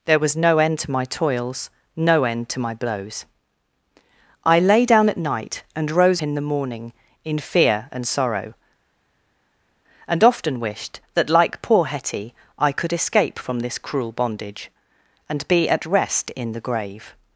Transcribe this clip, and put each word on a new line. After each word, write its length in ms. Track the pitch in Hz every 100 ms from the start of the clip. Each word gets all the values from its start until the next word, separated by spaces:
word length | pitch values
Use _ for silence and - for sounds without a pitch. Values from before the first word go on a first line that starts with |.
There 140 | - 156
was 160 | 151
no 220 | 151 165 156
end 200 | 160 156
to 120 | -
my 140 | 131
toils 640 | 127 - 160 123 123 131 - _ _
no 280 | - 165 165
end 260 | 123 117 120
to 100 | -
my 140 | 120
blows. 520 | 113 120 104 101 - - _ _ _ _ _ _ _ _ _ _ _
I 160 | 165 170
lay 260 | 185 220
down 240 | 247 220 214
at 80 | -
night 460 | 156 117 - - _
and 160 | 160 151
rose 300 | 160 185 180
in 140 | 151 147
the 60 |
morning 520 | 147 147 135 117 117 _ _ _
in 160 | 160 151
fear 480 | - 180 139 107 120
and 160 | 123 120
sorrow; 460 | - 127 104 107 - _ _ _ _ _ _ _ _ _ _ _ _ _ _ -
and 160 | 165
often 380 | 226 233 156 127
wished 400 | 113 107 - - _
that 160 | - 139
like 320 | 165 170 -
poor 240 | - 214 139
Hetty 480 | 139 - 107 110 _ _ -
I 140 | 143
could 200 | - 165
escape 460 | 175 - 214 165 -
from 220 | - 123
this 180 | 120 -
cruel 340 | - 139 117
bondage 580 | 113 120 107 104 101 - _ _ _ _ _ _
and 180 | 151 -
be 200 | 175 165
at 180 | 160 156
rest 440 | 185 120 - -
in 200 | - 117
the 80 | 110
grave. 560 | 127 117 101 104 - - _